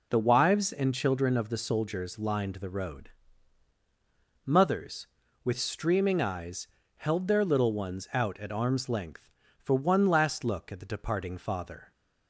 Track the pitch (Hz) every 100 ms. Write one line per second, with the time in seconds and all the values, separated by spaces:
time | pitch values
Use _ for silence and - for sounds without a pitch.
0 | _ 117 110 120 160 208 196 143 135 127
1 | 139 135 131 123 107 113 - 110 107 98
2 | 90 - 107 104 98 92 95 98 90 69
3 | - - _ - _ _ _ _ _ _
4 | _ _ _ _ - 160 180 98 - -
5 | - _ _ _ 123 120 - - 160 185
6 | 196 180 113 90 87 90 - _ _ _
7 | 151 170 185 208 196 139 120 104 95 92
8 | - 127 110 - 101 107 123 131 123 113
9 | 82 - _ _ _ _ - 131 147 190
10 | 196 160 156 - 120 90 - 95 95 104
11 | - 104 90 90 - 92 87 - - _
12 | _ _